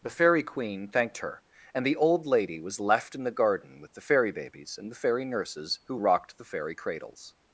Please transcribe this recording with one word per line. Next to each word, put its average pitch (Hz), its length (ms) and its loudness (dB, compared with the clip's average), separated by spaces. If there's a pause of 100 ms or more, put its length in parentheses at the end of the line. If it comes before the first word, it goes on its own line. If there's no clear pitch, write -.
The 120 60 -8
Fairy 170 320 4
Queen 101 480 -8
thanked 117 300 0
her, - 240 -10 (320)
and 127 100 -2
the 143 100 2
old 165 300 4
lady 101 340 2
was 95 200 -8
left 107 340 2
in 131 100 -8
the 120 140 -4
garden 82 420 0
with 76 140 -20
the 107 80 -18
fairy 127 300 4
babies 73 480 -12
and 107 120 -10
the 123 40 -12
fairy 127 300 -2
nurses 90 640 -6
who 131 120 -6
rocked 95 400 2
the - 80 -18
fairy 80 280 -6
cradles. - 640 -10 (180)